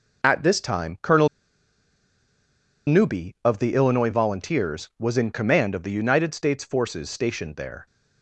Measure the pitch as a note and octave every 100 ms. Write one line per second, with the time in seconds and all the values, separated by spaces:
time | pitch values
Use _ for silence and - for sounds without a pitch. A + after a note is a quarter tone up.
0 | _ _ C3+ B2+ D#3 G#3 - F#2 D#2+ -
1 | - D#3+ D3+ _ _ _ _ _ _ _
2 | _ _ _ _ _ _ _ _ - D#3+
3 | A3 F#2+ F2 - A#2+ G#2+ A#2+ C3 C3+ B2
4 | A#2 A#2 A2 F#2+ - D#3+ F2 D2 - _
5 | A#2 A#2+ A2+ - A2+ D#3+ G#2 F#2+ F#2 G2+
6 | A#2 C#3 E3 - D3 C3 - C3 A#2+ E2+
7 | D2 - A#2 - D#2+ D2 C2 - - _
8 | _ _